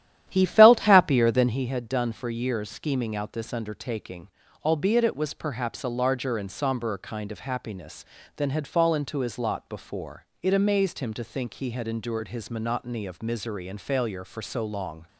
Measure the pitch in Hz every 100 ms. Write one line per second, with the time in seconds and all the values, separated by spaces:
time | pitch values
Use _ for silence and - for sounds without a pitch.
0 | _ _ _ 190 190 - 220 240 214 190
1 | 170 127 117 120 123 123 123 127 117 131
2 | 120 107 120 117 123 113 104 - 156 131
3 | 117 104 104 117 110 120 107 107 - 110
4 | - 87 87 _ _ _ 156 156 190 233
5 | 226 127 151 - 156 117 120 - 127 120
6 | 127 131 135 113 98 - 139 127 117 101
7 | - 107 104 104 135 127 117 95 76 -
8 | - - - - 143 143 143 170 165 156
9 | 143 143 123 117 117 101 _ 104 - 98
10 | 78 73 _ _ 185 196 202 202 196 -
11 | 117 110 113 139 123 - 131 120 113 113
12 | 120 113 107 120 104 113 113 120 120 117
13 | 98 87 113 117 120 104 90 101 - 135
14 | 117 92 92 - - 120 110 104 90 80
15 | 80